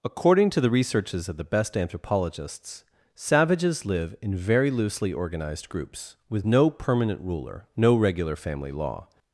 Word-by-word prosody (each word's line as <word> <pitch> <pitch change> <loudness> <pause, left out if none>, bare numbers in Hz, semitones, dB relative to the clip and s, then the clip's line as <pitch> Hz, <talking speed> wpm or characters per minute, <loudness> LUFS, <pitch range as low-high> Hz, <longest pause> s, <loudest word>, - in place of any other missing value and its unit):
According 185 +3 +5
to - - +1
the 120 - +3
researches 110 -8 0
of 85 - -8
the 85 - -7
best 105 +2 -1
anthropologists, 85 -3 -5 0.3
savages 165 0 +2
live 85 -5 -3
in 100 -3 -4
very 115 +9 +2
loosely 105 -5 -2
organized 80 -4 -7
groups, - - -9
with 105 -1 -4
no 130 +8 +6
permanent 120 -9 -1
ruler, 90 -4 -9
no 115 +1 +6
regular 90 -7 0
family 70 -2 -8
law. 75 +1 -7
105 Hz, 150 wpm, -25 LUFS, 85-125 Hz, 0.3 s, no